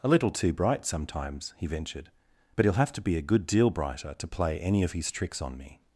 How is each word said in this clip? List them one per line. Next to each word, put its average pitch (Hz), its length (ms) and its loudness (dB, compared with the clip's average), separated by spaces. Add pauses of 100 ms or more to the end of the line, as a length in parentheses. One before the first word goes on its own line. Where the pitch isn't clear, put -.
"A 127 40 0
little 147 240 6
too 87 220 2
bright, 98 320 2
sometimes," 71 720 -4
he 87 100 -6
ventured. 78 420 -6 (480)
"But 110 100 4
he'll 101 80 6
have 131 200 2
to - 80 -8
be 90 160 0
a 80 40 0
good 85 260 2
deal 110 240 4
brighter 73 440 -6
to - 120 -10
play 82 320 -2
any 95 240 2
of 85 100 -2
his 82 180 -4
tricks - 300 -8
on 65 160 -8
me." 67 240 -18 (140)